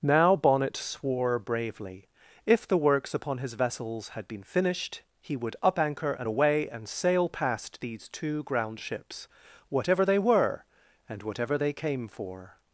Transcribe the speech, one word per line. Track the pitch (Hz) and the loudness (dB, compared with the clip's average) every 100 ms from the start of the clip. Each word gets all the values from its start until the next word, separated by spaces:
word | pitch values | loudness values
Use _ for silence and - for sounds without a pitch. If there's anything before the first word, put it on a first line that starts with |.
Now | 143 151 170 | 4 6 6
Bonnet | 190 143 135 135 | 6 6 4 0
swore | - - - 135 127 123 120 | -4 -10 -6 -4 0 0 0
bravely. | 98 117 117 - 98 92 _ _ - - | -2 -2 -2 -6 -12 -12 _ _ -20 -12
If | - 226 - | 2 2 4
the | 180 | 4
works | 147 139 - | 6 4 0
upon | 147 151 131 | -6 -4 -4
his | 131 | -6
vessels | 113 123 - 113 113 - | -2 -2 -2 -8 -8 -8
had | 113 104 | -12 -10
been | 104 | -12
finished | 95 185 185 180 - - _ _ | -2 0 0 -2 -8 -12 _ _
he | - 139 | -8 -4
would | 117 - | -4 0
up | 185 180 | 0 2
anchor | 151 147 151 | -2 0 -4
and | 135 113 | -2 -2
away | 110 147 151 151 | 2 4 4 -2
and | 117 110 | -8 -10
sail | - 180 180 175 | -2 2 2 0
past | - 139 110 - - | 0 -2 -2 -6 -10
these | 123 113 - | -10 -10 -12
two | - 156 151 | -8 -6 -6
ground | 143 127 110 110 | -2 -2 -2 -6
ships, | - 113 _ - - _ - - _ | -8 -8 _ -16 -16 _ -20 -20 _
whatever | 135 147 185 190 | -2 2 2 4
they | 196 | 4
were | 208 220 110 - _ _ _ _ - | 4 4 4 -2 _ _ _ _ -12
and | 104 | -8
whatever | 104 101 120 143 | -6 -4 -2 0
they | 147 | 0
came | 143 156 135 110 | -2 -4 -4 -6
for. | - 95 92 92 _ _ | -8 -10 -10 -16 _ _